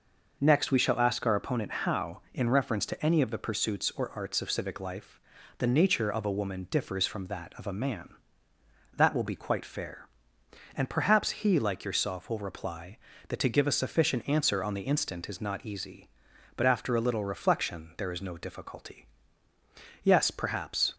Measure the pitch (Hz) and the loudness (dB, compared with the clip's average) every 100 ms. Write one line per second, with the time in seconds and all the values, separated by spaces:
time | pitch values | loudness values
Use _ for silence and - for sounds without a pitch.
0 | _ _ _ _ 143 147 - 131 - 117 | _ _ _ _ 4 4 4 2 4 2
1 | 123 - 120 104 - 123 107 - 180 120 | 2 2 0 0 0 -4 -2 -4 -2 0
2 | 87 87 - 160 120 135 - 107 - - | -2 -8 -12 -2 2 2 2 -4 -2 -2
3 | 151 170 117 110 - 104 - 101 - - | 2 2 2 -2 -4 -2 -2 -2 -4 -4
4 | 127 - 98 - 98 - 98 - 92 95 | -6 -4 -4 -4 -2 -2 -4 -4 -6 -6
5 | - - _ - - - 120 127 185 - | -10 -20 _ -20 -20 0 4 6 6 4
6 | 107 107 104 98 98 95 92 147 - 95 | 0 0 0 0 -2 -4 0 -2 0 -4
7 | 87 101 92 92 85 - 101 95 135 95 | -2 -4 -6 -6 -8 -8 -6 -2 -2 -4
8 | - - _ _ _ _ _ _ _ - | -10 -20 _ _ _ _ _ _ _ 4
9 | 156 135 107 98 - 110 - - 85 - | 4 4 -2 -4 -2 -2 -2 -8 -8 -10
10 | - _ _ _ _ - - - 135 - | -18 _ _ _ _ -20 -12 -4 -2 0
11 | 160 214 - - 208 170 110 95 101 - | 4 4 2 0 2 4 2 -2 -2 -2
12 | 101 92 - 113 101 - 92 82 87 107 | -2 -4 -4 -4 -4 -4 -6 -6 -12 -16
13 | - - - 120 127 135 139 - 131 - | -20 -20 -8 0 2 4 2 0 0 2
14 | 151 127 - 151 - 98 98 101 101 147 | 2 0 0 2 2 0 0 -2 0 -2
15 | - 87 85 98 104 98 110 101 90 95 | -2 -6 -8 -6 -4 -4 -6 -8 -8 -14
16 | - _ _ - - - 131 123 - 117 | -20 _ _ -20 -18 0 2 2 2 2
17 | 120 113 98 98 - - - 85 80 - | 2 0 -2 0 2 2 -2 -6 -12 -6
18 | 95 87 95 85 92 - - - - - | -6 -4 -6 -6 -8 -10 -12 -12 -14 -18
19 | - _ _ _ _ _ _ - - - | -20 _ _ _ _ _ _ -20 -20 -2
20 | 190 180 - - 98 104 80 - - | 6 6 4 -4 -4 -4 -6 -4 -2